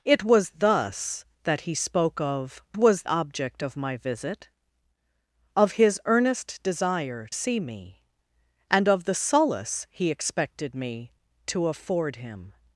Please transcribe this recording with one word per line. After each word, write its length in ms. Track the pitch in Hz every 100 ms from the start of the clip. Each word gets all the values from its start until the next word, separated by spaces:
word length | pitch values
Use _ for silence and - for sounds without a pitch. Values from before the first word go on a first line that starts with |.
It 200 | - 285
was 280 | 214 226 185 -
thus 680 | 208 190 101 - - - - _
that 180 | - 151
he 140 | -
spoke 440 | 156 - 180 165 -
of 440 | 143 139 131 - _ 208
was 280 | 226 190 -
object 560 | 165 147 - 127 -
of 140 | 139 143
my 200 | 135 127
visit, 520 | 131 117 139 - - _ _ _ _ _ _ _ _ _ _
of 180 | - 208
his 280 | - 220 196
earnest 580 | - 226 254 254 - -
desire 640 | 190 170 180 180 139 120 110
see 280 | - - 233
me, 420 | 139 107 92 - _ _ _ _ _ _ _
and 180 | 190 202
of 160 | 196
the 100 | 175
solace 720 | 185 - 285 311 107 110 - -
he 200 | - 175
expected 640 | 147 - - 147 - 147
me 380 | 131 123 113 120 _ _ _ -
to 200 | 190 170
afford 480 | 151 - 180 156 120
him. 380 | 117 101 92 _ _